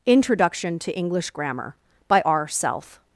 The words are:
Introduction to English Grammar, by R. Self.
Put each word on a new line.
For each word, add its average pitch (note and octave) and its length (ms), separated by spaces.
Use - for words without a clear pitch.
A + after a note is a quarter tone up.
Introduction F#3+ 720
to - 180
English F3 320
Grammar, C3+ 480
by G3 160
R. D#3 240
Self. - 540